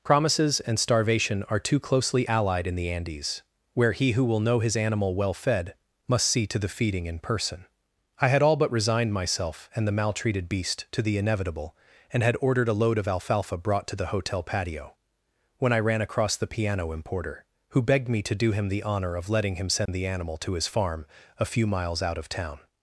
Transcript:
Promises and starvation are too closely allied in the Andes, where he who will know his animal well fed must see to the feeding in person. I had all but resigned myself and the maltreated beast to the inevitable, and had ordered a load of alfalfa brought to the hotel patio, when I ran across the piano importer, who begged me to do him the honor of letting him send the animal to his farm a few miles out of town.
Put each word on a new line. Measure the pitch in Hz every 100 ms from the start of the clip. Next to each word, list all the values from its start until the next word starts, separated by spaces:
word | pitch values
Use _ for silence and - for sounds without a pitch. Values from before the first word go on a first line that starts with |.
Promises | - 147 156 - 151 131
and | - 110
starvation | - 117 110 113 - 101
are | - 107
too | - 143
closely | - 131 127 127
allied | 113 113 101 90 90
in | 90
the | 87
Andes, | 87 85 76 - - _ _ _
where | - 117
he | 101 131
who | 110
will | 123 110
know | 107 120
his | 113 110
animal | 110 107 98
well | 92 98
fed | 87 - 107 87 - _ _ -
must | 123 -
see | 127 104
to | 107
the | 98
feeding | - 110 95
in | 85 85
person. | - 110 - 87 - _ _ _ _ _
I | 131
had | 139
all | 147
but | 151 151
resigned | 117 107 113 113
myself | 101 87 - 85 - -
and | -
the | 107
maltreated | 104 107 101 117 98 87
beast | 98 92 - -
to | -
the | 107 101
inevitable, | 104 104 90 78 80 _ _ - _
and | 123
had | 113 120
ordered | 131 123 117
a |
load | 104 113 110
of | 98
alfalfa | 92 - 107 - 90
brought | 104 101 -
to | 95
the | 90
hotel | 101 - 95
patio, | - 104 87 76 69 _ _ _ _ _ _ _
when | 127
I | 113
ran | 110 110
across | - - 107 -
the | 107
piano | - 104 98 82
importer, | 80 - 92 73 73 _ _ _
who | 139
begged | 117 139 123
me | 113
to | - 101
do | 117
him | 104 101
the | 101
honor | 104 101 92 87
of | 90
letting | 110 101 90
him | 92
send | - 98
the | 92 92
animal | 92 82 80
to | -
his | 87 -
farm | 113 92 80 78 - - -
a |
few | 104 - 110
miles | 95 87 85
out | 90 82
of | -
town. | - 82 71 _ _